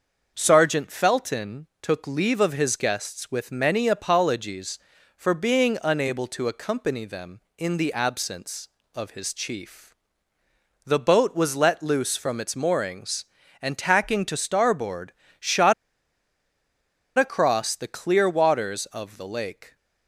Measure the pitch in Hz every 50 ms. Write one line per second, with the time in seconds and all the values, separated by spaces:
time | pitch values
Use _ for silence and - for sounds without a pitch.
0 | _ _ _ _ _ _ _ - - - 165 156 165 156 - 151 135 - - -
1 | - 185 233 262 - - 139 117 104 101 110 135 156 _ _ _ - - 156 -
2 | - 143 139 147 185 226 254 202 208 175 143 139 151 131 117 - - 113 104 104
3 | - - - - - _ 131 123 - - 131 127 131 147 185 220 240 233 208 -
4 | - - 175 175 180 160 123 113 110 107 95 92 95 - - - _ _ _ _
5 | _ _ _ _ - 180 180 156 180 233 254 262 254 240 226 - - 156 156 151
6 | 139 131 131 127 127 120 - - 127 117 113 - - - 226 247 _ 156 135 120
7 | 110 101 101 92 90 87 90 104 _ _ _ _ 165 170 175 165 165 147 - 117
8 | 120 127 123 - - - 98 87 - - - - - _ _ _ _ _ _ 120
9 | 110 - - 101 95 - - - - - 120 101 92 - - - - _ _ _
10 | _ _ _ _ _ _ _ _ _ _ _ _ _ _ _ _ _ 131 147 143
11 | 123 165 175 220 254 214 - 165 165 147 135 139 147 165 165 - 156 151 147 139
12 | 123 - - - - 139 120 113 110 - - 131 143 170 180 143 107 92 90 95
13 | 107 - - - - _ _ _ _ _ _ _ - 135 139 - - 180 185 202
14 | 208 - 220 208 190 - 156 139 - - 190 190 233 247 214 143 117 101 90 87
15 | 92 90 _ _ _ _ _ _ - - - - 175 180 220 _ _ _ _ _
16 | _ _ _ _ _ _ _ _ _ _ _ _ _ _ _ _ _ _ _ _
17 | _ _ _ 254 269 262 - - 170 135 117 110 110 - - _ - - - -
18 | - 175 180 196 202 185 165 160 160 160 151 123 107 98 101 101 - - - 113
19 | 107 101 107 - 95 98 107 120 110 95 - _ - - _ _ _ _ _ _
20 | _